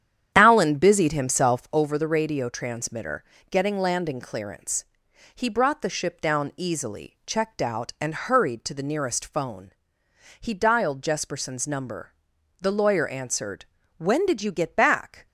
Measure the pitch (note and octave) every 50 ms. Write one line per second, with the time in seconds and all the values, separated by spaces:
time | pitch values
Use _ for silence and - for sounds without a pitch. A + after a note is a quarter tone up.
0 | _ _ _ _ _ _ _ F#3+ G#3 A3+ A#3 A3 E3+ D3+ D3 C#3 E3+ G3 G#3 G3
1 | F3 D3 D#3 D3+ B2+ B2+ - - C#3+ B2 B2 B2 - _ - D#3 D3+ C#3+ D3 D3
2 | D#3+ D#3 D#3+ D#3 D#3 D3+ D3+ C#3 B2 A#2+ - - C3+ A#2+ A#2 A#2+ - - A#2 A2+
3 | G#2+ D#2 D2 D2+ _ _ _ - _ _ - F#3 F#3 G#3 G#3 G3 F#3 F3+ F3+ F3+
4 | F3+ D#3+ C3 B2 - - - A#2+ G#2 G#2 F2 - _ - - - - _ _ _
5 | _ _ _ _ - - _ - B3+ B3 G#3 A#3 B3+ C#4 D4+ _ - F#3+ - -
6 | - F3 - _ - D#3 D3+ D3 C#3+ C#3+ - - F3+ F3+ E3 C#3+ C#3 A2 G2+ F#2
7 | D2 - _ _ _ - - A3 A3 - _ - D3 A#2+ A2+ A2 A#2+ - - _
8 | D3 D#3 D3+ - - - B3+ B3+ G3+ C#3 A#2 A2+ _ - D3+ C3+ C#3 C#3+ D3+ D3+
9 | C#3 B2 - - - - _ D3+ C#3 B2+ G#2+ F#2 F#2+ F#2+ _ _ _ _ _ _
10 | _ _ _ _ _ - - _ - A#3+ A3 F3+ A3+ A3 A#3 A#3 G#3 D#3 C#3 C3+
11 | - E3 D3+ D3+ - _ D3 C3+ - - B2+ B2+ - D3+ D3 C3+ C3 A#2+ G#2+ F2
12 | - _ _ _ _ _ _ _ _ _ _ _ - G3 G3+ G#3 G#3 G#3 G#3 E3+
13 | C#3 - B2+ C3+ C3 A#2+ - - A#2+ G2+ F#2 - - _ _ _ _ _ _ _
14 | D#3+ F3+ A3+ D#4+ G4+ F#4+ D#4+ F#3+ G3+ G#3+ E3 F3 E3 - _ - A#3+ D4 A#3+ A#2+
15 | - - - - - _